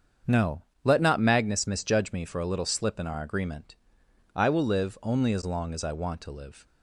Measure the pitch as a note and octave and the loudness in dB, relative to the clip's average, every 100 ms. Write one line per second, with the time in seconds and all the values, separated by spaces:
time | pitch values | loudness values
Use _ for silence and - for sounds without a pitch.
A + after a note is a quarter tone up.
0 | _ _ - A#2+ F#2 D2+ _ _ B2 D3+ | _ _ 2 4 4 -2 _ _ 2 4
1 | D#3+ C#3+ A2+ A#2+ G#2+ G2+ - G2 - A2 | 4 4 4 4 2 -2 -2 -4 2 2
2 | G2+ F#2 E2 F2 F2 F#2 E2+ - A2 - | 2 -6 -6 -4 -2 -2 -2 -2 -2 -2
3 | E2+ D#2 D2+ G2 F2+ D2+ - - _ _ | -6 -6 -4 -2 -2 -6 -14 -20 _ _
4 | _ _ _ - A#2 D#3+ C3 G2 F#2+ - | _ _ _ 0 2 2 2 2 0 -4
5 | A2+ B2+ B2 G2+ F2+ F2 E2+ E2 D#2+ D2+ | -2 0 0 0 -2 -4 -4 -4 -6 -4
6 | F2 D#2+ - C#2+ C#2 - _ _ | -6 -6 -10 -12 -14 -18 _ _